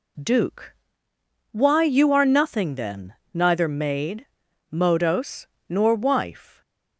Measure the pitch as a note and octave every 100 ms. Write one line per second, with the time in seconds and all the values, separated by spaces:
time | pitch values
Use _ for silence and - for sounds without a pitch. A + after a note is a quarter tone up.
0 | _ - C#3+ B3 D3 - - _ _ _
1 | _ _ _ _ _ G#3+ C#4 D4+ E4 C4
2 | D4 C#4 C#4 C#4 D#4 A3 F3 B2+ G#2+ G2+
3 | F#2 - _ E3 F3+ E3+ D#3+ C#3+ D3+ C#3+
4 | D3+ G#3+ - _ _ _ _ D#3+ F3+ E3
5 | E3 F#3 C#4 - - _ _ F3+ A3 A3+
6 | B3+ C4+ F2+ D#2 - _ _ _ _